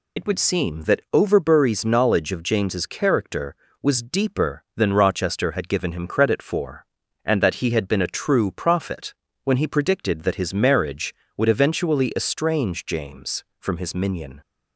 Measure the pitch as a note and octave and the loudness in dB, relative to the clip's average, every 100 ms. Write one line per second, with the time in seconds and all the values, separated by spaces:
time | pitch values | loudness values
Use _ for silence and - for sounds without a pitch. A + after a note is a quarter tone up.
0 | _ - - G3 - F3+ G#2+ D#2 D#2+ G2+ | _ -8 -4 -2 0 0 -2 -2 0 0
1 | _ D3+ G3 G3+ D#3+ D#3 C3+ G#2 A2+ A#2 | _ 2 4 2 4 4 4 2 0 2
2 | B2+ F#2 D#2 F2 E2+ G#2+ G2 F2+ D#2+ - | 4 2 0 -6 -2 0 0 -4 -8 -2
3 | G3 D3 - D#2+ C#2+ - _ _ C#3 B2+ | 0 0 -2 -8 -8 -12 _ _ -2 -2
4 | A#2+ - G#3+ - D#2 C#2+ _ - G#2 G2 | -4 -4 -2 0 -2 -2 _ 0 2 6
5 | G2 - F2+ - E2+ F#2 F2 F#2 F2 F2 | 4 2 -4 -2 -4 -4 -2 -2 -2 -6
6 | F2 - C#3 F#2+ - E2 C2+ - _ _ | -4 0 2 0 -2 -6 -6 -12 _ _
7 | _ _ - G#2 F#2+ - B2 A2+ F#2+ G2+ | _ _ -2 2 2 2 0 0 0 0
8 | F2+ - - C3 G2+ - E3 E3+ - - | 0 -4 0 2 2 0 0 0 -2 -10
9 | - _ _ _ - B2+ D3 D3 D3 F#3+ | -12 _ _ _ -2 0 0 0 0 -2
10 | G2 D#2+ F#2 F2+ F2 G2 B2+ C3 D2+ C#2+ | -2 -2 -2 -2 -4 0 2 2 0 -6
11 | - _ _ - A2 G#2+ C#3+ D#3+ E3+ C#3+ | -10 _ _ 0 2 4 2 2 0 0
12 | C3 - - - D#3+ D#3+ A2 E2 - E2 | 0 -2 -6 -2 -2 0 -2 -4 -4 -6
13 | C#2+ D2 C#2 - _ _ - F2 F2 F#2 | -6 -12 -10 -10 _ _ -6 -4 -4 -4
14 | G2 F2+ C#2+ C#2+ _ _ _ | -4 -4 -8 -14 _ _ _